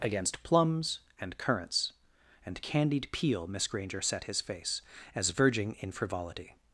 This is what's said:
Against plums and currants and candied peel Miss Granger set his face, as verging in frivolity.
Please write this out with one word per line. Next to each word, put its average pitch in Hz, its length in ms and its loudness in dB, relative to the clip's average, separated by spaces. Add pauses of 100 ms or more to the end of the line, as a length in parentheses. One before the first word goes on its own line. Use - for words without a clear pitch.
Against 101 420 -2
plums 160 560 4 (200)
and 92 180 -8
currants - 560 0 (520)
and 92 160 -8
candied 147 500 2
peel 101 360 2
Miss 95 200 -2
Granger 95 360 -4
set 95 220 -2
his - 180 -2
face, - 400 -6 (320)
as 92 180 0
verging 110 480 4
in 95 120 -6
frivolity. 90 640 -6 (180)